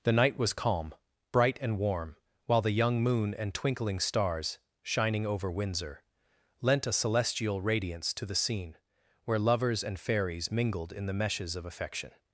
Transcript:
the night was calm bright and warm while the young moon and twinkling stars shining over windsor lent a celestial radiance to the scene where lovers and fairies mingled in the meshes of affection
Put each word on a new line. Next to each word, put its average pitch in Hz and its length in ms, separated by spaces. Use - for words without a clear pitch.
the 120 80
night 120 260
was 117 160
calm 85 420
bright 123 300
and 113 160
warm 87 380
while 117 160
the 107 100
young 117 320
moon 110 300
and 104 200
twinkling 110 460
stars 85 580
shining 110 440
over 98 260
windsor 87 520
lent 131 260
a 110 40
celestial 110 680
radiance 92 540
to - 120
the 95 100
scene 92 420
where 113 120
lovers 117 460
and 98 160
fairies 92 500
mingled 104 440
in 101 120
the 98 80
meshes 98 420
of 87 100
affection - 460